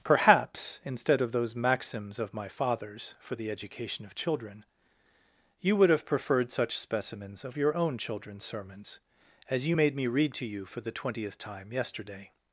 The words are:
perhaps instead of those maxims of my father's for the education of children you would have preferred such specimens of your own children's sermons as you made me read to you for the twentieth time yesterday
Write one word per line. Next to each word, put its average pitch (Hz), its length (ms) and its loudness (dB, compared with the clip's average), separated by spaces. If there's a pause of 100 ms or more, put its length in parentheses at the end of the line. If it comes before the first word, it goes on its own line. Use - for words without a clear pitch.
perhaps - 800 6
instead 131 380 2
of 117 100 0
those 117 240 -2
maxims 120 600 -2
of 110 160 -6
my 104 140 -8
father's 110 720 -4
for - 160 -8
the 110 160 -6
education 107 520 -8
of 101 120 -18
children 110 500 -4 (920)
you 196 160 4
would 190 160 8
have 156 160 2
preferred 127 440 2
such - 260 0
specimens 101 680 -4
of 127 120 -10
your 147 200 2
own 160 220 0
children's 104 440 -8
sermons 98 560 -8 (500)
as 131 180 0
you 165 80 4
made 151 220 4
me 135 100 -2
read 131 280 2
to - 120 -6
you 101 200 -6
for - 160 -10
the 110 100 -6
twentieth 110 460 -4
time 101 360 -12
yesterday 101 580 -6 (220)